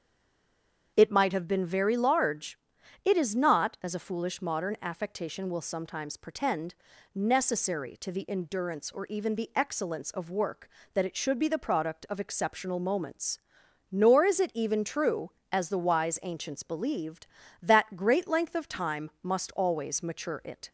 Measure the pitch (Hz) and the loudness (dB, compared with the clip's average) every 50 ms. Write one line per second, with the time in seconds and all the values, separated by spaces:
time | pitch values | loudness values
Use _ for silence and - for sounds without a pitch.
0 | _ _ _ _ _ _ _ _ _ _ _ _ _ _ _ _ _ _ _ - | _ _ _ _ _ _ _ _ _ _ _ _ _ _ _ _ _ _ _ 6
1 | 214 208 202 196 196 190 175 190 175 160 196 196 185 165 185 190 196 208 233 240 | 6 8 8 4 4 4 2 -2 -2 0 0 0 0 0 0 0 2 2 2 2
2 | 240 254 302 339 247 151 151 151 - - - _ _ _ _ _ _ - - _ | 2 2 4 4 2 0 -2 -4 -10 -14 -16 _ _ _ _ _ _ -20 -20 _
3 | _ 381 403 359 294 214 208 240 277 311 226 170 165 220 - _ - 180 170 170 | _ 2 4 4 2 2 0 2 4 6 6 4 2 0 -4 _ -8 -6 -6 -6
4 | - - 185 170 175 180 - - 185 170 160 156 170 196 214 - - 175 165 _ | -6 -6 -4 -4 -4 -4 -6 -6 -4 -2 -2 -2 -2 -4 -6 -6 -6 -8 -6 _
5 | 214 - _ - 180 160 - - 190 185 175 165 151 - - 160 165 - - 160 | -8 -8 _ -8 -8 -8 -6 -6 -6 -4 -4 -4 -6 -6 -8 -8 -8 -8 -8 -8
6 | 151 147 - - - 165 - - 277 269 202 156 160 175 - _ _ _ - - | -8 -8 -12 -14 -14 -16 -8 -4 -2 -2 -2 -2 -4 -10 -12 _ _ _ -20 -20
7 | - _ _ 196 196 220 247 269 262 - 240 - - - 175 151 135 123 - - | -20 _ _ -2 2 2 2 2 2 0 -2 -2 -2 -2 -4 -4 -4 -8 -10 -10
8 | - 190 175 190 - - 202 190 175 151 196 185 175 175 165 147 - - - 190 | -10 -6 -6 -6 -4 -4 -4 -4 -4 -4 -4 -4 -4 -4 -6 -8 -10 -10 -10 -10
9 | 190 - 214 208 202 226 220 202 226 - _ - 285 285 - - 202 170 165 147 | -8 -6 -8 -4 -2 -2 -2 -2 -4 -2 _ -2 -2 -2 -4 -6 -4 -4 -4 -6
10 | 143 - - 190 170 165 180 202 214 175 220 _ - _ _ - - _ _ 202 | -6 -8 -8 -8 -8 -4 -2 -2 -2 -2 -2 _ -18 _ _ -20 -20 _ _ -2
11 | 185 190 - - - 262 277 233 302 311 311 285 - - 196 160 156 160 160 _ | -2 -2 -4 -2 -2 0 0 2 0 0 0 -2 0 0 0 2 2 -2 -6 _
12 | - - 202 185 196 - - - 190 160 - - - 185 180 180 180 185 202 196 | -8 -8 -6 -6 -6 -8 -4 -4 -4 -4 -4 -6 -6 -4 -4 -2 -2 -2 -2 -2
13 | 165 - - _ - - - - _ _ _ _ _ _ _ _ _ _ 190 196 | -2 -6 -8 _ -8 -8 -8 -8 _ _ _ _ _ _ _ _ _ _ 2 6
14 | 214 226 247 277 339 403 359 - 381 240 _ 233 226 214 214 214 208 - - 294 | 8 8 10 8 8 6 4 2 0 0 _ -2 0 0 0 0 -2 -2 -2 0
15 | 311 247 165 139 156 180 _ _ _ _ - 190 175 - 202 185 170 175 170 160 | 2 2 2 0 -4 -8 _ _ _ _ -2 -2 0 0 -2 0 2 2 2 4
16 | 160 165 165 - - 185 170 160 - 160 143 - - - 170 156 202 277 311 196 | 2 0 -4 -4 -6 -8 -8 -6 -8 -8 -10 -10 -8 -8 -6 -4 -2 -2 -2 -4
17 | 156 156 165 - - _ _ - - - - _ - 170 220 214 - - 202 170 | -6 -8 -10 -14 -20 _ _ -20 -20 -20 -20 _ 4 6 6 6 6 2 -8 0
18 | 190 214 254 359 359 - 320 330 339 320 - 339 302 _ - - 180 160 151 151 | 4 4 4 4 2 0 0 0 0 0 -4 -6 -6 _ -6 -4 -2 -2 -2 -4
19 | 156 156 _ _ - 185 190 185 - - - - 190 180 170 151 139 135 143 - | -6 -10 _ _ -4 -2 -2 -2 -2 -6 -2 0 0 0 0 0 -2 -4 -6 -6
20 | - 165 165 - - 175 156 131 _ - 123 _ - - | -6 -6 -6 -6 -6 -8 -8 -8 _ -12 -14 _ -16 -18